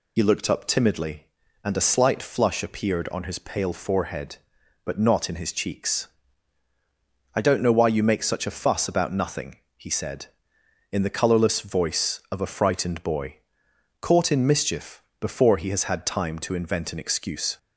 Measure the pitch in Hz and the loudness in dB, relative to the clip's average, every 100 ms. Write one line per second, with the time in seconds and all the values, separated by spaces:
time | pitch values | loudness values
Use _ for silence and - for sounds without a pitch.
0 | _ - 104 101 - 95 - - 117 92 | _ 2 4 4 2 0 2 2 2 2
1 | 80 76 _ _ _ _ 101 95 - - | -6 -8 _ _ _ _ -4 -2 0 4
2 | 127 - - - 107 - - - 101 87 | 4 2 -6 0 0 0 -8 -4 -2 -2
3 | 82 92 92 - - 107 95 85 - 95 | -2 -6 -6 -10 -8 -4 -4 -4 -2 -2
4 | 85 78 71 - _ _ _ _ - 92 | 0 -6 -10 -14 _ _ _ _ -8 2
5 | 113 101 - 85 82 - 92 - - - | 4 4 0 -6 -6 -6 -6 -6 -6 -6
6 | - _ _ _ _ _ _ _ _ _ | -8 _ _ _ _ _ _ _ _ _
7 | _ _ _ - 123 139 123 113 117 110 | _ _ _ 0 2 4 4 4 4 4
8 | 110 107 - - 101 - 139 107 - 92 | 2 2 0 -4 -6 -2 -2 0 -2 -2
9 | 71 95 85 - 65 - _ _ 85 - | -2 -2 -4 -6 -10 -16 _ _ -8 -6
10 | 76 71 - _ _ _ _ _ _ 101 | -6 -10 -14 _ _ _ _ _ _ -2
11 | 98 - 117 113 110 - 98 95 82 - | -2 2 4 6 4 0 -2 -2 0 0
12 | - - _ 92 95 - 98 87 87 82 | -4 -6 _ -6 -6 0 0 0 -4 -4
13 | 85 76 67 - _ _ _ _ _ _ | -4 -4 -6 -14 _ _ _ _ _ _
14 | - 175 170 139 127 147 - 78 - - | 2 2 4 2 4 2 0 -4 -8 -20
15 | _ _ 107 - 123 95 92 98 - 87 | _ _ -8 4 4 6 0 -2 -2 -2
16 | - - 82 80 - 90 85 87 80 82 | -2 -2 -4 -4 -4 -4 -2 -4 -4 -8
17 | - - - 73 - - _ | -6 -6 -6 -6 -6 -8 _